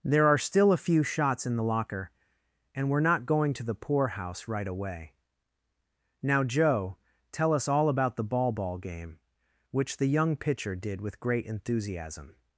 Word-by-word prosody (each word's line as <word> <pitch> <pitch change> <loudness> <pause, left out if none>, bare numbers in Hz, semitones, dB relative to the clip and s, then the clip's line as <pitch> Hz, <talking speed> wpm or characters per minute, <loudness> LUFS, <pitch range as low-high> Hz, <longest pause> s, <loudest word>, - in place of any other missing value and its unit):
There 150 -1 +5
are 150 -1 +7
still 200 +9 +5
a 180 - +2
few 160 -3 +3
shots 140 -3 0
in 120 -2 -1
the 115 - -1
locker, 110 -5 -3 0.6
and 135 +1 -2
we're 145 +1 +2
not 165 -5 +3
going 150 -2 +2
to 120 - -8
the 115 -1 -3
poorhouse 105 -8 -2
right 105 -3 -4
away. 90 -4 -8 1.1
Now, 135 0 +3
Joe, 130 - +1 0.4
tell 160 0 +2
us 150 -3 +1
all 150 +2 +3
about 135 -2 +1
the 115 - -3
ball 125 +2 0
ball 90 -4 -5
game." 85 -3 -11 0.5
Which 135 0 -2
the 135 - +2
young 155 +3 +2
pitcher 130 -9 -3
did 100 +1 -7
with 100 -1 -8
great 120 -2 -1
enthusiasm. 95 - -6
120 Hz, 170 wpm, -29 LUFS, 100-145 Hz, 1.1 s, are